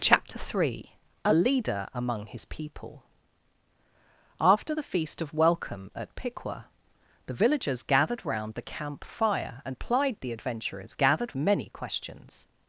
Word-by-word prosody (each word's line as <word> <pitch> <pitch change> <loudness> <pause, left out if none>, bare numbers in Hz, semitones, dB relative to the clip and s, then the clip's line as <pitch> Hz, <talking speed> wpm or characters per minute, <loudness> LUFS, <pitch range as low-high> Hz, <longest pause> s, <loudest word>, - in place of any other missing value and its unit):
CHAPTER - - +6
three - - -2 0.3
A - - +5
LEADER 175 - +3
AMONG 120 -4 -3
HIS 115 +1 +1
PEOPLE 150 0 -11 1.4
After 210 +11 +5
the 310 0 -1
feast 175 - +1
of 160 -1 -5
welcome 160 - +2
at - - -9
Piqua 245 -1 -7 0.6
the - - -6
villagers 140 - +2
gathered 145 - +3
round 110 0 -3
the - - -6
camp 145 -1 -7
fire 210 - -1
and 130 -2 -6
plied 260 0 +1
the 125 -2 -4
adventurers 110 -4 -6
gathered 145 - +3
many 180 +10 +2
questions. - - -3
150 Hz, 130 wpm, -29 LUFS, -, 1.4 s, CHAPTER